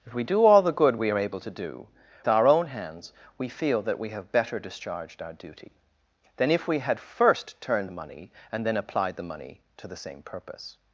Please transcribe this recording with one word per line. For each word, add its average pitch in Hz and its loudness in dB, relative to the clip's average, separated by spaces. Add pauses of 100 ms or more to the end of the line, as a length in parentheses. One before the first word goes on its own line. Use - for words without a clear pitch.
If 113 -16
we 120 -4
do 190 2
all 208 10
the 175 0
good 143 4
we 107 0
are 104 2
able 101 -2
to 110 -10
do, 85 -10 (400)
our 113 6
own 160 6
hands, 87 -12 (280)
we 127 -6
feel 127 -2
that 104 -2
we 110 -6
have 101 -10
better 117 0
discharged 87 -10
our 82 -10
duty, - -18 (640)
than 131 2
if 165 0
we 156 0
had 123 -2
first - 0
turned 101 -2
money, 80 -12 (200)
and 113 -6
then 110 0
applied 95 -4
the 95 -10
money 78 -12 (160)
to - -16
the 87 -12
same 71 -14
purpose. - -16 (140)